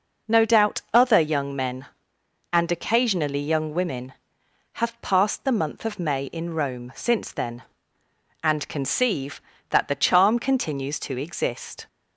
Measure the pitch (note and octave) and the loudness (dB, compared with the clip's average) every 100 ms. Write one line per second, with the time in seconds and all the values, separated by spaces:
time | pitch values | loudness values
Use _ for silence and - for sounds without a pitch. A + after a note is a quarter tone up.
0 | _ _ - A3+ A3 A3+ G#3 - _ A#3 | _ _ 0 2 6 4 4 -2 _ 4
1 | B3+ G3 D3+ D3 C#3 C#3 C3 B2+ C3+ _ | 6 4 4 0 0 -4 -4 -6 -12 _
2 | _ _ _ _ _ E3+ E3+ E3+ - A3+ | _ _ _ _ _ 0 2 -2 0 0
3 | B3 F#3+ D3 C#3+ C#3+ D#3+ D#3 D#3 F3+ B2 | 2 0 0 -2 0 0 0 -2 -2 -4
4 | B2+ - _ _ _ _ _ - A#3 _ | -8 -16 _ _ _ _ _ -4 -4 _
5 | - F#3 G#3 - C#4 A3+ D#3 - A3 G3 | 0 2 2 0 -2 0 -2 -4 -8 -4
6 | E3 C3+ C#3 E3 E3+ D#3+ C#3 B2 B2 - | -2 -2 -4 -6 -4 -2 -2 -4 -10 -6
7 | - A#3+ - - B2 A#2+ - _ _ _ | -2 -2 -2 -4 -4 -6 -14 _ _ _
8 | _ _ _ _ D#3+ D#3 - D3+ C3+ - | _ _ _ _ -2 -2 -2 -4 -4 0
9 | B3+ D#3+ C3+ - _ _ _ - - C#3+ | 0 0 -6 -12 _ _ _ 0 0 -2
10 | - F3+ G3+ A#3 - C4+ - C#3 C3+ D3 | 4 4 6 2 0 0 0 -4 -4 -6
11 | - B2+ D#3+ - C#3+ A#2+ - - - _ | -6 -6 -6 -2 -2 -2 -12 -16 -20 _
12 | _ | _